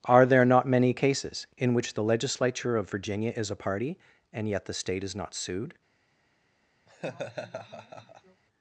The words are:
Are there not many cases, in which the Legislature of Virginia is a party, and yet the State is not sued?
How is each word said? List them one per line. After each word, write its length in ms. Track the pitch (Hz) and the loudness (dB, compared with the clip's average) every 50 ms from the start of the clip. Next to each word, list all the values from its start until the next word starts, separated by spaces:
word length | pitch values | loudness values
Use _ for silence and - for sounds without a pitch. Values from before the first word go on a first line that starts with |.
| - | 4
Are 200 | - 123 123 131 | 8 8 8 8
there 200 | 123 131 127 123 | 8 6 6 6
not 220 | 123 127 127 - | 6 6 4 4
many 260 | 135 127 123 123 127 120 | 4 2 4 4 2 2
cases, 520 | - - 135 139 - - - - - - _ _ | 2 0 0 0 -2 -6 -8 -10 -12 -14 _ _
in 180 | - 131 123 120 | -4 -2 0 0
which 180 | 120 120 - - | 0 0 -2 -6
the 80 | - | -4
Legislature 760 | 104 107 113 117 143 131 - - 131 127 127 - - 123 120 | 0 0 0 0 0 -4 -2 -2 -2 -2 -2 -4 -4 -2 -2
of 140 | 110 95 - | -2 -2 -2
Virginia 440 | - 101 92 107 101 104 110 117 113 | -6 -6 -4 -4 -4 -2 -4 -4 -4
is 160 | 120 107 98 | -4 -6 -6
a 40 | 101 | -6
party, 440 | - - 101 95 101 120 147 185 _ _ _ _ _ _ _ - | -6 -4 -4 -2 -2 -4 -6 -8 _ _ _ _ _ _ _ -8
and 160 | 113 107 107 | -6 -4 -2
yet 160 | 101 92 - | -4 -4 -4
the 80 | - - | -6 -10
State 300 | - - - 92 95 98 | -8 -6 -4 -4 -4 -4
is 120 | 95 95 | -6 -8
not 200 | 101 87 - - | -8 -10 -10 -10
sued? 400 | - - - 90 92 117 165 - _ _ _ _ _ _ _ _ _ _ _ _ _ _ _ _ _ _ _ _ _ _ _ - _ - 135 123 - 131 110 - - 117 - - 104 - - - - - _ - - - - - - _ 185 185 _ _ _ _ _ | -12 -8 -8 -6 -8 -8 -10 -14 _ _ _ _ _ _ _ _ _ _ _ _ _ _ _ _ _ _ _ _ _ _ _ -16 _ -10 -10 -8 -10 -12 -10 -10 -12 -12 -10 -14 -14 -14 -14 -20 -20 -20 _ -20 -20 -20 -20 -20 -20 _ -20 _ _ _ _ _ _